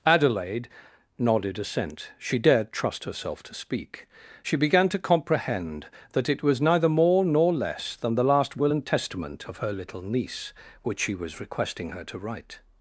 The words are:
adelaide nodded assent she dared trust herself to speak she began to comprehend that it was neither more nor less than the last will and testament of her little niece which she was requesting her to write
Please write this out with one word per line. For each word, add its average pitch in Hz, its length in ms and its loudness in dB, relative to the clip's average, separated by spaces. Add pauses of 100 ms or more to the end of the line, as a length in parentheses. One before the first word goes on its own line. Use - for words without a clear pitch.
adelaide 120 600 2 (520)
nodded 107 400 2
assent 92 580 -6
she - 220 -2
dared 113 320 4
trust - 320 -4
herself 80 400 -8
to - 100 -16
speak - 540 -8 (340)
she - 140 -2
began 156 340 4
to 190 80 -2
comprehend 107 880 0 (280)
that 131 140 0
it 143 140 -2
was 143 180 2
neither 160 300 4
more 170 340 4
nor 170 300 4
less 104 420 -4
than 117 200 0
the 123 80 2
last 139 340 2
will 147 160 2
and 151 140 -2
testament 80 600 -4
of - 120 -12
her 107 160 -4
little 92 280 -8
niece 107 520 -4 (280)
which 107 200 -4
she 107 120 -2
was 85 260 -8
requesting 101 520 -6
her 87 140 -12
to - 120 -12
write 101 440 -10 (220)